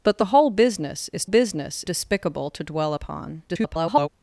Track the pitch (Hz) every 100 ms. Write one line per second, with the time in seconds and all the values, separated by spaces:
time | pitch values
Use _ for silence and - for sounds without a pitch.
0 | - - 202 269 302 202 247 196 147 156
1 | - 160 - 214 240 160 - - - 170
2 | - 196 165 143 143 - - 156 156 147
3 | - 151 156 160 _ 175 220 160 165 277
4 | 285 _